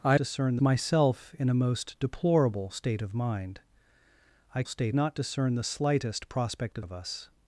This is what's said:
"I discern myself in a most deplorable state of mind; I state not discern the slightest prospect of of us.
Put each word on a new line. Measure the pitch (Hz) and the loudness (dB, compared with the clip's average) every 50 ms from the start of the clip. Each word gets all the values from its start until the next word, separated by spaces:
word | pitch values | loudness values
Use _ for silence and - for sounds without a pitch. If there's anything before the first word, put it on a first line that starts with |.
| - | 4
"I | 135 135 | 4 4
discern | 143 139 - - - 135 131 123 120 | 4 2 0 -2 0 0 0 2 4
myself | 139 135 131 123 - - 165 160 147 135 120 - - - - - | 4 4 4 2 2 2 4 6 6 4 4 0 -8 -20 -6 -2
in | 135 127 | 0 2
a | 123 | 4
most | 123 127 123 123 - - - - _ | 4 2 2 0 -2 -4 -12 -6 _
deplorable | - 131 - - - 170 170 160 139 120 104 101 95 95 | -4 -4 -4 -2 2 4 6 6 4 4 2 -2 -6 -8
state | - - - 127 110 104 | -10 -6 -4 -2 -2 -2
of | 113 98 101 | -4 -4 -4
mind; | 120 120 120 110 98 95 92 92 - _ _ _ _ _ _ _ _ _ _ _ _ _ _ _ _ _ _ - | -2 -2 -2 -2 -4 -6 -8 -10 -14 _ _ _ _ _ _ _ _ _ _ _ _ _ _ _ _ _ _ -6
I | 127 127 | -6 -6
state | - - - 127 110 117 | -4 -4 -2 -2 0 2
not | 143 147 156 - | 2 0 0 -2
discern | - 131 - - 139 131 127 120 | -4 -6 -4 -2 0 0 0 0
the | 120 110 | 0 -2
slightest | - - - 147 143 147 139 - 117 104 - - _ | -4 -4 -2 0 2 2 2 0 -2 -6 -8 -10 _
prospect | - 131 120 110 - - 131 107 _ | -4 -4 -4 -4 -4 -6 -8 -8 _
of | 117 | -10
of | 104 87 | -10 -10
us. | 92 90 90 - - - - - _ _ _ | -12 -12 -10 -12 -12 -12 -14 -20 _ _ _